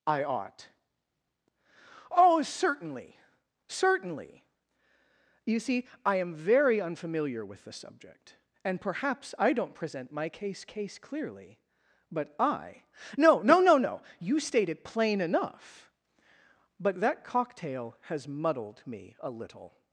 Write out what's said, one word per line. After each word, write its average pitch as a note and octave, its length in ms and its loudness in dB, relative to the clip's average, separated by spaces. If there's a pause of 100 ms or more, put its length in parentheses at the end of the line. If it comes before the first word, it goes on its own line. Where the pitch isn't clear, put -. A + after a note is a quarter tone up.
I D3+ 160 0
ought" A#2+ 460 -6 (1400)
"Oh, E4+ 320 6
certainly, F3 760 -4 (500)
certainly! A3+ 800 -2 (1000)
You A3+ 140 0
see B3 280 -2 (180)
I G3 120 4
am F3 180 -2
very A3 460 4
unfamiliar D#3 640 -4
with G2 200 -18
the A2 80 -16
subject, - 600 -20 (280)
and F#3 180 -4
perhaps C4 580 -4
I A#3 140 6
don't F3 200 -2
present C3+ 380 -10
my D3+ 180 -6
case G3 360 -10
case - 340 -10
clearly, G#2+ 640 -12 (520)
but D3+ 260 -6
I" D3 460 -2 (340)
"No, C#4 240 6
no D4+ 180 8
no, F4+ 180 8
no A#2+ 240 0 (180)
you A#3 200 0
state G#3+ 300 0
it D3+ 140 -8
plain G#3+ 360 0
enough, - 680 -4 (920)
but F3+ 200 -2
that A#3 240 0
cocktail C3+ 800 -4
has C#3+ 260 -8
muddled C#3 580 -4
me G2+ 340 -14
a C#3+ 100 -8
little. G2+ 480 -14 (140)